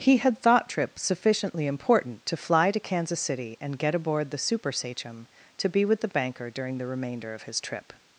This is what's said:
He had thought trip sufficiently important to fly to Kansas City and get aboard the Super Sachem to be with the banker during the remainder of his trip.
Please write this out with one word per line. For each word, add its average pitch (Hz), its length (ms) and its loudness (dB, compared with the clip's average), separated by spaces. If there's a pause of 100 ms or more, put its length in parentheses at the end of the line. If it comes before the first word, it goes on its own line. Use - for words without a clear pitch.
He 269 160 6
had 233 240 2
thought 233 260 6
trip - 300 -4
sufficiently 185 680 0
important 139 580 2
to - 140 -4
fly 170 340 4
to 214 80 -2
Kansas 170 400 -2
City 123 400 -4
and 143 180 -6
get 151 160 0
aboard 156 360 0
the 139 80 -4
Super 220 340 -2
Sachem 117 560 -8 (300)
to 190 100 -2
be 202 160 2
with 214 160 2
the 208 80 -4
banker 127 420 -2
during 131 280 -6
the 123 80 -4
remainder 123 480 -6
of 110 80 -12
his - 180 -6
trip. - 320 -10 (260)